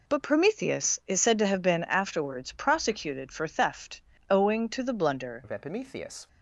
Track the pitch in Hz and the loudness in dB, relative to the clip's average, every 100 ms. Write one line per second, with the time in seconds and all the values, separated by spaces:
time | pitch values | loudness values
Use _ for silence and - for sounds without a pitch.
0 | _ 294 - 302 392 427 156 139 - - | _ -2 4 6 6 4 -2 0 -2 -4
1 | - 185 233 220 202 196 180 170 170 180 | -4 2 2 4 2 2 2 2 2 0
2 | 196 175 139 127 - - - 311 - - | 0 -4 -4 -8 -12 -4 0 2 0 -4
3 | 156 135 135 - 160 - 185 - - - | -6 -8 -10 -6 -4 0 0 -2 -18 -20
4 | _ _ _ 196 202 220 226 - 254 226 | _ _ _ 4 4 2 -2 -4 -4 2
5 | 156 135 127 117 - 104 143 208 269 - | 0 0 -6 -10 -8 -8 -6 -8 -8 -12
6 | - - - _ | -12 -14 -18 _